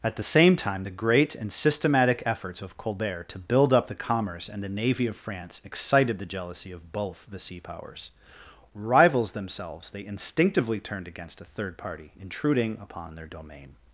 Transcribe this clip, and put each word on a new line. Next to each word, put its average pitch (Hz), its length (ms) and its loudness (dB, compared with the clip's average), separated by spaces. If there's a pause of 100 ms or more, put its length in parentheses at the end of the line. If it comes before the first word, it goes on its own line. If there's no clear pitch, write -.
At 113 120 -2
the 104 80 -6
same 170 340 8
time 95 300 -4
the 95 80 -6
great 113 440 2
and 107 160 -6
systematic 135 720 2
efforts 101 360 -4
of 95 160 -12
Colbert 98 520 -4
to 95 100 -12
build 127 340 4
up 120 140 6
the 101 80 -10
commerce 101 540 -4
and 101 140 -8
the 98 60 -6
navy 117 380 0
of 104 100 -4
France 87 480 -10
excited 123 540 2
the 98 60 -8
jealousy 90 480 -8
of 82 180 -16
both 104 400 -6
the 95 80 -10
sea 90 220 -10
powers; - 500 -14 (640)
rivals 123 580 6
themselves, 90 580 -8
they 101 140 -10
instinctively 113 760 0
turned 92 260 -8
against 82 340 -14
a - 40 -16
third 95 320 -8
party 80 340 -10 (100)
intruding 113 600 0
upon 85 340 -12
their 80 120 -12
domain. 76 480 -16 (180)